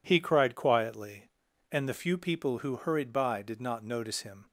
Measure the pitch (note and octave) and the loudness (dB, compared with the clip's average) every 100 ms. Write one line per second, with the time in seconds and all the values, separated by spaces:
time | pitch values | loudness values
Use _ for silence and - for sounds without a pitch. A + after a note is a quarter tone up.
0 | - F3 - D3+ C3 - C#3+ A#2 A2+ A2 | 4 2 6 4 4 2 4 4 2 -6
1 | G#2 G2+ - _ _ _ _ D3+ C3+ A#2+ | -12 -14 -20 _ _ _ _ -2 -2 -2
2 | F3 F3 F3+ E3 C#3+ A#2 C#3+ B2+ - D#3 | -2 -2 -2 -2 -2 -2 -4 -4 -2 -2
3 | B2+ C3 C3 G#2 G2+ A2+ B2 A#2 G#2+ A#2+ | 0 0 0 -2 -6 -6 -6 -6 -4 -4
4 | A2 - G#2+ G2 G2+ | -4 -8 -8 -18 -20